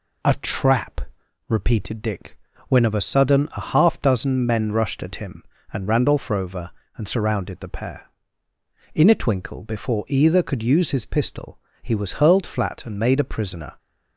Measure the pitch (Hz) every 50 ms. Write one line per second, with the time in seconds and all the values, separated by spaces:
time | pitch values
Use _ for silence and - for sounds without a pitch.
0 | _ _ _ _ _ 147 135 - - - - - - 135 131 113 - - _ -
1 | - - - _ _ _ _ _ _ _ 117 107 - - 120 107 - - 123 110
2 | - 113 98 - - - - _ _ _ _ - - _ 131 123 113 110 101 104
3 | - - - 143 139 127 143 139 147 - - 120 - - - 135 170 170 - -
4 | - 139 131 123 - 139 131 131 123 120 117 113 110 107 104 113 110 101 - -
5 | - 95 - - 107 92 87 85 _ - _ _ _ - - 101 95 98 110 120
6 | 127 147 147 143 - - 110 98 95 87 92 90 87 - - - _ _ _ -
7 | 107 - - 120 104 107 107 101 92 90 92 - 95 90 - - 104 95 71 -
8 | - _ _ _ _ _ _ _ _ _ _ _ _ _ _ _ _ _ - -
9 | 156 208 220 220 - - 101 92 - - - 65 110 - 110 101 - - 120 104
10 | - - 135 135 147 160 160 185 170 - 131 113 110 117 135 175 175 - - 127
11 | - - - 151 - - _ - - - - _ _ _ _ _ - - 117 101
12 | 104 - - - 147 156 180 196 185 - - 127 110 92 - - - 113 104 101
13 | 110 127 135 131 131 - - - 107 92 - 85 76 - - _ _ _ _ _
14 | _ _ _